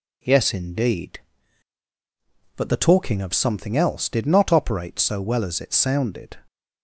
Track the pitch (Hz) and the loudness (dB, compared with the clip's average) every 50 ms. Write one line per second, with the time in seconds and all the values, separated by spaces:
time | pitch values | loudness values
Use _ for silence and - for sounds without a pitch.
0 | _ _ _ _ _ 127 131 135 - - - 95 87 90 87 104 117 123 107 85 | _ _ _ _ _ 4 4 4 4 2 -4 -4 -6 -4 -2 0 0 0 0 -2
1 | 85 - - - _ _ _ _ _ _ _ _ _ _ _ _ _ _ _ _ | -4 -10 -14 -20 _ _ _ _ _ _ _ _ _ _ _ _ _ _ _ _
2 | _ _ _ _ _ _ _ _ _ _ _ - - - 120 - - 165 180 185 | _ _ _ _ _ _ _ _ _ _ _ -6 -2 -2 0 2 4 4 4 4
3 | - - 104 98 98 90 - - - 123 107 98 - 104 110 139 175 139 78 - | 4 0 -2 -2 -2 -4 -4 -2 0 -2 -2 -2 -6 -2 0 0 0 0 -2 -4
4 | - - - 113 107 143 170 202 196 - 175 156 - - 110 90 87 90 - - | -8 -4 -4 -2 0 4 4 4 4 4 2 2 2 2 -2 -2 -4 -8 -4 -4
5 | - - 107 98 95 104 120 120 104 90 85 - - _ - - - 131 135 143 | -2 -2 -2 -4 -2 -2 -2 -2 -2 -2 -4 -6 -6 _ -2 0 0 2 0 0
6 | 135 107 - - 57 - - - - _ _ _ _ _ _ _ | 0 -2 -4 -8 -14 -14 -18 -20 -20 _ _ _ _ _ _ _